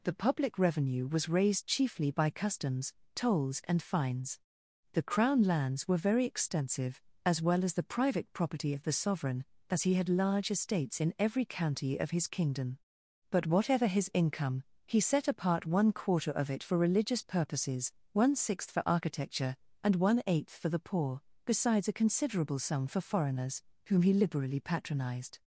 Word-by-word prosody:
The 175 - -1
public 265 - 0
revenue 145 -8 +1
was 160 +3 -1
raised 190 +3 +3
chiefly 235 - +1
by 155 +2 +1
customs, 140 -9 -3 0.2
tolls, 150 - 0
and 170 -2 +1
fines. 130 -9 -2 0.5
The - - +1
crown 245 +3 +4
lands 140 -8 0
were 185 +1 +2
very 245 +4 +4
extensive, 135 - -2 0.2
as 175 -3 +3
well 175 +2 +2
as 185 -3 0
the 175 - -1
private 260 +2 -1
property 155 -4 -2
of 140 - -6
the 155 - -2
sovereign, 135 -8 -1 0.2
as 180 -3 +1
he 185 - +3
had 185 0 +1
large 195 +3 +2
estates 175 - -1
in 165 +4 +1
every 220 +5 +2
county 145 - -2
of 155 - -3
his 175 0 +1
kingdom. 135 -7 -2 0.5
But 180 -2 +2
whatever 225 +9 +3
his 195 0 +1
income, 145 -6 0 0.2
he 220 -2 +3
set 280 +6 +2
apart 175 -11 0
one 200 +6 +4
quarter 175 -5 0
of 145 -1 -2
it 135 - -5
for 180 - 0
religious 210 +7 +2
purposes, 140 -7 -2 0.2
one 250 +7 +5
sixth 210 -6 -1
for - - -1
architecture, 140 -5 -1 0.3
and 205 -2 +4
one 205 +7 +4
eighth 165 -6 -1
for 170 - -3
the 170 0 -1
poor, 150 -8 -3 0.2
besides 220 -3 +2
a 215 - -8
considerable 210 - +1
sum 135 0 -1
for 185 +8 -3
foreigners, 135 -9 -2 0.3
whom 190 -3 +4
he 195 +1 +6
liberally 145 -9 +1
patronized. 130 -7 -4
175 Hz, 165 wpm, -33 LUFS, 140-200 Hz, 0.5 s, he